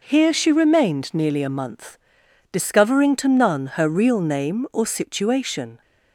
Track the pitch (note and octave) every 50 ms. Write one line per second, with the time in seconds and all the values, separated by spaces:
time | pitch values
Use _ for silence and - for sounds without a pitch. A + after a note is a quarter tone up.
0 | _ - C4+ D#4 D#4 E4 D4+ - - E4 D4 D#4 E4 D4+ D#4+ E4 C#4 F#3 D3 C#3
1 | C3 - - D#3+ D#3 D3+ D3 D3 C#3+ C3+ C3+ C3+ C3 A#2+ - - - - - _
2 | _ _ _ _ _ _ _ _ _ _ - F#3 - - - G#3+ G#3 A3 C4+ C#4
3 | C#4+ C#4+ C#4 - - C4+ C4 B3+ B3 G3+ D#3+ C3+ C3+ C3+ - - D#3+ D#3 D#3 F3+
4 | A3 B3+ B3 G#3 E3+ D#3 C#3+ C#3 C#3 D3 F#3 A#3 C4 - - - A3+ - - -
5 | F3 _ - - G3 G#3+ B3+ C4+ B3 - - D#3 B2 A2+ A#2 - _ _ _ _
6 | _ _